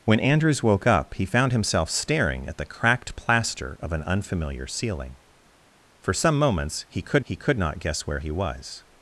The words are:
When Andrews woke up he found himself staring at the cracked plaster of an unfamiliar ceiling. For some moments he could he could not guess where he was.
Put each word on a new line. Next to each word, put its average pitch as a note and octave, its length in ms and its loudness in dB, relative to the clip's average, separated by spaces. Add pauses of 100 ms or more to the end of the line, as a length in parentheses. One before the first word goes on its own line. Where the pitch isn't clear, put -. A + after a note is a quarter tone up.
When A2 160 4
Andrews D3+ 440 2
woke G#2 240 4
up F#2 260 4
he F#2 120 -2
found B2 260 2
himself G#2 380 0
staring D2+ 580 -2
at - 100 -10
the D2 80 -6
cracked - 500 0
plaster - 680 -2
of E2 100 -6
an D#2 120 -2
unfamiliar D#2+ 600 -2
ceiling. C#2 500 -8 (880)
For F#2+ 120 0
some D#3 240 2
moments F#2 500 0
he G2 140 -6
could C#3+ 240 0
he G#2 140 -6
could C3 240 0
not E2 200 -2
guess - 280 -4
where D2 120 -4
he D2+ 120 -6
was. D#2+ 540 -6 (160)